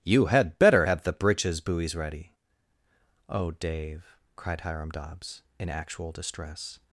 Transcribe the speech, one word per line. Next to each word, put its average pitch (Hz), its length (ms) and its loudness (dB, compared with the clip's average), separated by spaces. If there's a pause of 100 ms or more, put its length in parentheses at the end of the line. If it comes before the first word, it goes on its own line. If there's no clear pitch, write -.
You 110 240 4
had 98 300 2
better 127 300 8
have 90 180 0
the 87 100 0
breeches 98 480 0
buoys 85 340 -4
ready." 76 380 -10 (960)
"Oh, 90 220 -2
Dave!" 80 680 -8 (200)
cried 85 240 -6
Hiram 80 300 -6
Dobbs, 76 520 -12 (160)
in 87 120 -6
actual 80 420 -8
distress. - 680 -12 (200)